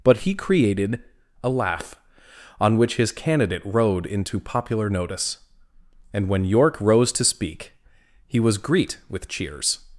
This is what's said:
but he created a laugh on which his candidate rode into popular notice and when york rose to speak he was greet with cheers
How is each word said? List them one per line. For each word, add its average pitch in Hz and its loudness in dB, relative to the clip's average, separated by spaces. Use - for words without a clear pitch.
but 123 6
he 196 -2
created 113 0
a 127 0
laugh 101 -4
on 107 4
which 117 2
his 113 0
candidate 107 -2
rode 101 0
into 101 -4
popular 110 -4
notice 92 -4
and 101 -2
when 95 0
york 117 2
rose 113 4
to 123 -4
speak - -4
he 123 -2
was 110 2
greet 151 -2
with - -10
cheers - -8